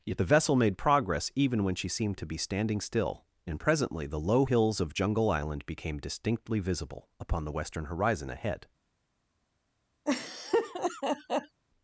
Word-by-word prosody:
Yet - - -5
the - - +2
vessel 150 0 +6
made 110 -7 +4
progress 145 -3 +3
even 125 -7 +3
when 95 -1 0
she 95 - -3
seemed 105 0 -1
to - - -8
be 80 - -6
standing 105 +5 -1
still, - - -2 0.2
and 75 - -6
presently 125 - +1
the 75 +2 -5
low 115 - +4
hills 115 -6 +3
of 80 -5 -2
Jungle 105 +3 +2
Island 75 -4 -2
became 75 -2 -6
distinctly 110 +6 -2
visible 85 -7 -5
upon 85 -3 -3
the 75 - -6
western 80 +1 -5
horizon 80 - 0
ahead. 65 - -6
100 Hz, 145 wpm, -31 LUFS, 80-115 Hz, 0.2 s, vessel